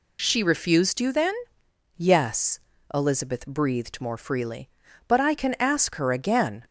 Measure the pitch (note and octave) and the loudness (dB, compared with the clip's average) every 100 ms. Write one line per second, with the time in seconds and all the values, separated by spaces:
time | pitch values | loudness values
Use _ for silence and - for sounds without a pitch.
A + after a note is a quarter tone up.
0 | _ - - A#3 F#3 D#3 F3 E3 F#3 - | _ -6 -2 2 2 2 4 4 4 0
1 | B3 C#4+ E4+ A4 A#4+ _ _ _ _ - | 0 2 0 -2 -10 _ _ _ _ -2
2 | F3 F3 A#2+ - - - _ _ _ C#3+ | 4 4 4 -4 -6 -8 _ _ _ 0
3 | C#3+ C3+ C3 B2+ - C#3 C#3+ B2 A2+ - | 0 0 -4 -8 -6 -2 0 -2 -6 -10
4 | B2 A2+ - C3 A#2 B2 C3 _ _ - | -8 -8 -4 -4 -4 -8 -14 _ _ -20
5 | _ A#3+ C#4+ D4 C4 B3 B3+ C#4+ - - | _ 2 2 0 -2 0 0 0 -2 -2
6 | C3 B2+ C3 A#3+ D3 G#2 - | -2 0 0 2 0 -4 -14